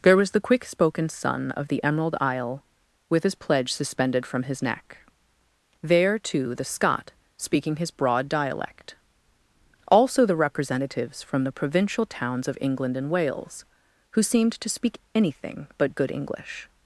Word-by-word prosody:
There 185 0 +10
was 195 -1 +3
the 215 - +2
quick 250 +4 +3
spoken 160 -1 +1
son 130 -3 -3
of 145 +2 -5
the 140 -1 -2
Emerald 155 +3 +1
Isle, 130 0 -2 0.4
with 165 0 +3
his 195 +1 +1
pledge 130 -8 0
suspended 130 -3 -1
from 125 -1 -3
his 135 0 -6
neck; 130 -4 -5 0.9
there, 175 +5 +5
too, 130 - -3
the 135 - -5
Scot, - - 0 0.3
speaking 155 +2 -1
his 165 0 -4
broad 130 -1 +1
dialect; 145 -3 -4 0.9
also 255 +5 +7
the 185 -6 +2
representatives 140 -5 -2
from 140 -2 -2
the 135 0 -4
provincial 190 +9 +1
towns 125 -2 -4
of 140 - -3
England 130 -1 -2
and 140 +3 -4
Wales, 180 -1 -2 0.5
who 220 - +6
seemed 230 +1 +4
to 220 -2 -3
speak 240 -2 -2 0.2
anything 205 -11 -1
but - - +1
good - - -1
English. - - -8
145 Hz, 155 wpm, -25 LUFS, 130-185 Hz, 0.9 s, There